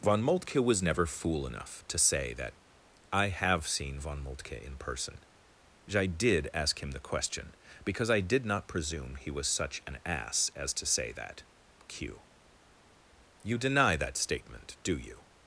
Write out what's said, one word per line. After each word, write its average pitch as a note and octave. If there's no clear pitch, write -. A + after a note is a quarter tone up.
Von G#2
Moltke D3
was A#2
never F2
fool D#2+
enough -
to -
say C2+
that; A#1+
I G2+
have F#2
seen C#2
Von C#2+
Moltke C2
in C2+
person; -
I G2
did F2
ask D2+
him C#2+
the C2
question, -
because A2
I A2
did A#2
not G2+
presume D2
he D2
was C#2
such -
an C2+
ass C2
as C#2+
to -
say -
that. -
Q. -
You A#2
deny C3
that C2
statement, -
do F2+
you? A1+